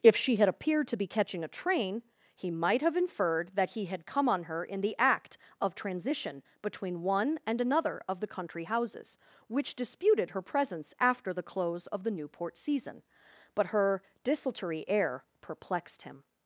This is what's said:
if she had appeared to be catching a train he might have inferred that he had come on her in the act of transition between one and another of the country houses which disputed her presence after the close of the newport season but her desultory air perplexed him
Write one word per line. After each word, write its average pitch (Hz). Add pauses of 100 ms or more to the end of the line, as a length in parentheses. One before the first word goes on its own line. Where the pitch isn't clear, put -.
if 226
she 247
had 196
appeared 302
to 220
be 190
catching 190
a 156
train 233 (340)
he -
might 175
have 302
inferred 180
that 190
he 214
had 175
come 277
on 185
her 165
in 196
the 196
act - (220)
of -
transition 180 (220)
between 180
one 202
and 240
another 247
of 185
the 208
country 170
houses 226 (280)
which 262
disputed 262
her 190
presence 190
after 247
the 170
close 175
of 190
the 220
newport 170
season - (500)
but 190
her 196 (220)
desultory 214
air 160 (160)
perplexed -
him 135 (220)